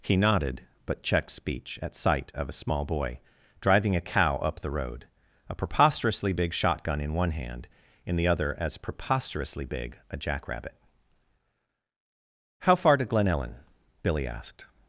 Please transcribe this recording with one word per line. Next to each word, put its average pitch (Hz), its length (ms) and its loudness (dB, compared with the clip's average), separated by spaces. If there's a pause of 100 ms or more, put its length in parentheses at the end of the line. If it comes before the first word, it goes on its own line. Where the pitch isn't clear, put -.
He 98 160 2
nodded, 90 460 2 (220)
but - 180 -4
checked - 280 0
speech - 500 -8
at 82 140 -8
sight 71 380 0
of 71 160 -6
a 73 40 -8
small 73 320 -2
boy 69 340 -4 (420)
driving 98 340 4
a 87 60 2
cow 80 360 2
up - 240 -4
the 76 100 -6
road, 62 340 -6 (420)
a - 60 -8
preposterously 107 800 2
big 87 220 0
shotgun 76 480 0
in 76 120 -4
one 87 180 2
hand, 62 360 -8 (380)
in 87 100 -2
the 85 100 2
other 80 320 2
as 80 200 -2
preposterously - 880 -4
big 64 320 -8 (120)
a - 60 -8
jackrabbit. 71 600 -6 (1800)
"How 180 160 6
far 151 200 6
to 131 80 0
Glen 107 240 4
Ellen?" 65 280 0 (460)
Billy 76 240 0
asked. 57 380 -10 (240)